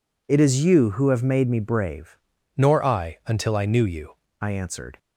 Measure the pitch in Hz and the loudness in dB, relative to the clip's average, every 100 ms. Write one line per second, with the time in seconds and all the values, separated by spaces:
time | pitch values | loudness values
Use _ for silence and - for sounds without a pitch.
0 | _ _ - 147 147 131 165 175 113 98 | _ _ 0 2 4 4 4 4 4 0
1 | 139 123 131 131 127 117 104 117 92 76 | 0 0 0 0 0 -2 -2 -2 -2 -8
2 | 82 _ _ _ _ - 139 151 135 107 | -16 _ _ _ _ 0 2 2 0 -2
3 | 82 - - 110 117 107 101 117 107 82 | -6 -12 -6 -4 -2 -2 0 0 0 -4
4 | 73 _ _ _ 104 98 92 - 62 - | -12 _ _ _ -8 -6 -8 -10 -14 -18
5 | _ | _